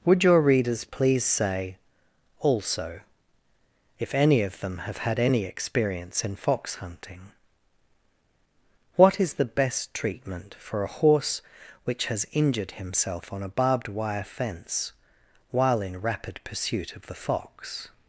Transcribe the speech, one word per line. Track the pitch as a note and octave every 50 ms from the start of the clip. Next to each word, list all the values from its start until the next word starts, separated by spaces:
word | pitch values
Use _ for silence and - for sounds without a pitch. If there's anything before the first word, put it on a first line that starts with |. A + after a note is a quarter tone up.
| _
Would | E3 F#3+ F3+ F#3
your | F3+ F3 E3
readers | D3+ C#3+ C3+ C3 A#2+ A#2+ A#2 A#2 -
please | _ - - C3+ C3+ C3 B2+ A2+
say, | - - - A2 G2 F#2+ F#2+ F#2+ F#2 F#2 _ _ _ _ _ _ _ _ _ _ _ _ _
also, | - D3+ B2+ G#2+ - - - - E2+ E2+ E2 G2 - _ _ _ _ _ _ _ _ _ _ _ _ _ _ _ _ _ _ _
if | A#2 - -
any | C#3 C#3+ D#3 D3 A#2+
of | G2+ F#2 - -
them | - F#2+ F#2 F2+
have | - - G2
had | - - A#2 A2 -
any | A#2+ C3+ C3 A#2 F#2+
experience | F#2 - - - - _ A#2+ A2 G2+ F#2 F2 F2 F2+ - - -
in | G2+ G2
fox | - - D3 C3+ - - - -
hunting, | - G2 F2 E2+ - - - F#2 F2+ F#2 G2+ _ _ _ _ _ _ _ _ _ _ _ _ _ _ _ _ _ _ _ _ _ _ _ _ _ _ _ _ _ _ _ _ _
what | - F#3 F#3+ - -
is | F#3+ D#3+ -
the | - C#3
best | A2+ _ - C3+ B2+ - - - -
treatment | _ - - G#2+ F2+ - _ F#2+ F#2 F2 F#2+ G2 - -
for | - - - G#2 G2+
a | -
horse | - - - D#3 D3+ D3 - - - - _ - - - - - - _ _
which | - B2 - -
has | - A#2+ G2+ - -
injured | - D3+ D3+ D3 B2 A2 F#2+ -
himself | - - F#2+ F2+ F#2+ - - G#2 F2+ E2+ - -
on | G2 G2
a | G2 F#2+
barbed | - - B2+ C3 C3 B2 - -
wire | G2 G#2 A2 A2 G#2 G#2 G2+
fence | - - - B2+ A2 F2+ E2 - - - - - - - _ _ _ _ _ _ _ _ _ _ _
while | - B2 C3 C3 B2 A2
in | G2 F#2 F2+ F#2
rapid | G2+ A2+ G#2+ - - - - - _
pursuit | - G#2+ - - - A#2 G2 E2+ - -
of | G2+ -
the | - -
fox? | - - - B2+ - - - _ - - - - - - - _ _ _